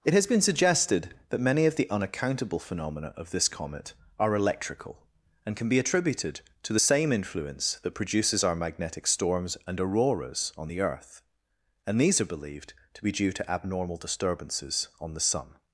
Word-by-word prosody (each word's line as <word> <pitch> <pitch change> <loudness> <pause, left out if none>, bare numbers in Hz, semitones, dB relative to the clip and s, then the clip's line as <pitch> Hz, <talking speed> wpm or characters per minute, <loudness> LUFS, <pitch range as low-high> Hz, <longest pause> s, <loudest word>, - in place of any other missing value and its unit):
It 150 - +3
has 200 0 +7
been 220 0 +3
suggested 180 -4 +4 0.2
that - - -2
many 130 +5 +4
of 155 - +2
the - - +1
unaccountable 105 +1 -2
phenomena 75 -4 -8
of - - -12
this - - +4
comet 75 -1 -10 0.3
are 110 0 +3
electrical 100 -6 -3 0.4
and 105 0 -5
can 115 +2 -3
be 130 - +5
attributed 150 +2 0 0.2
to - - -4
the 110 - +4
same 145 +6 +6
influence 75 - -2
that - - -5
produces 105 -1 +2
our 90 -4 +2
magnetic 85 0 -6
storms 90 0 +1
and 90 0 -6
auroras 110 +9 0
on 80 0 -10
the 85 +4 -6
Earth, 95 - -4 0.6
and 110 +5 +2
these 185 +7 +6
are - - -3
believed 75 -2 -11 0.2
to - - -18
be 105 -1 0
due 100 -2 +1
to - - -7
abnormal 90 -1 -4
disturbances 90 +1 -2
on 85 -1 -10
the 80 - -9
Sun. 85 - +1
100 Hz, 175 wpm, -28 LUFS, 85-130 Hz, 0.6 s, has